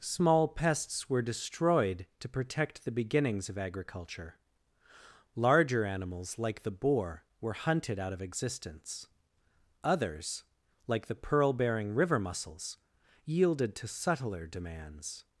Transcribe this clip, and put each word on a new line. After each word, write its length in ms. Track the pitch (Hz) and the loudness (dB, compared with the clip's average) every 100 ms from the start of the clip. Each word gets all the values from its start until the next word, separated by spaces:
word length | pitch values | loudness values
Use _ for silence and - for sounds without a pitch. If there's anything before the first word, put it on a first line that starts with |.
Small 440 | - - 170 160 156 | -6 2 4 6 4
pests 640 | - 165 147 - - - | 0 0 0 -4 -8 -2
were 100 | 127 | 0
destroyed 840 | 117 113 - - 165 170 101 92 - _ | 0 -6 -8 0 4 4 4 -2 -10 _
to 60 | 127 | -6
protect 580 | 131 127 - 151 - | -6 -4 -2 -4 -4
the 60 | - | -4
beginnings 580 | 117 110 147 139 101 95 | -2 2 2 2 0 -4
of 80 | 101 | -4
agriculture; 800 | 95 95 87 92 87 - 82 - _ _ _ _ _ - - - _ | -4 -6 -8 -10 -10 -10 -12 -14 _ _ _ _ _ -20 -20 -20 _
larger 500 | - 120 156 147 123 | 2 6 8 6 2
animals 540 | 104 95 92 90 92 - | 2 -2 -4 -6 -8 -4
like 240 | 113 107 | -4 -2
the 80 | 110 | -6
boar 520 | 92 139 135 90 78 _ _ | 0 4 4 2 -6 _ _
were 140 | 113 | -6
hunted 460 | 101 160 160 - 98 | -2 0 0 0 -4
out 120 | 95 | -4
of 80 | 92 | -6
existence; 880 | 95 - 127 - - 78 - - - _ _ _ _ _ _ _ | -8 -4 -6 -6 -10 -12 -12 -14 -14 _ _ _ _ _ _ _
others, 600 | 147 175 101 76 - - _ _ _ _ - | 0 2 0 -4 -8 -10 _ _ _ _ -2
like 180 | 113 | -2
the 80 | - | -2
pearl 400 | 113 - 147 143 | -8 2 4 4
bearing 400 | 127 123 110 104 | 4 2 2 0
river 240 | 110 175 135 | 0 2 2
mussels, 600 | 92 90 - 80 - - _ _ _ _ | 0 -6 -10 -12 -14 -14 _ _ _ _
yielded 500 | - 165 180 147 117 | -4 2 4 4 0
to 120 | - 113 | 0 -10
subtler 600 | - - 160 123 90 82 | -4 0 0 -2 -6 -6
demands. 760 | 90 87 80 78 76 - - _ _ | -8 -8 -10 -12 -12 -12 -14 _ _